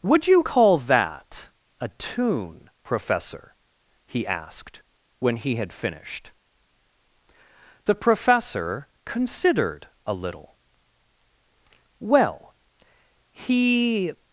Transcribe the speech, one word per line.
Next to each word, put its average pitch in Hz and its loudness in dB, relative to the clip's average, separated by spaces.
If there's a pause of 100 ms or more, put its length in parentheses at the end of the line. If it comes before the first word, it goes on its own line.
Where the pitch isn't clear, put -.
Would 302 2
you 359 6
call 214 4
that 117 -2 (340)
a 117 -6
tune, 120 -6 (140)
Professor?" - -4 (520)
he 117 -4
asked, 85 -10 (380)
when 120 2
he 113 -4
had 101 -6
finished. - -10 (1500)
The 202 2
Professor 202 0 (160)
considered 220 -2 (160)
a 107 -4
little. 87 -8 (1400)
"Well," 202 0 (760)
he 240 0 (180)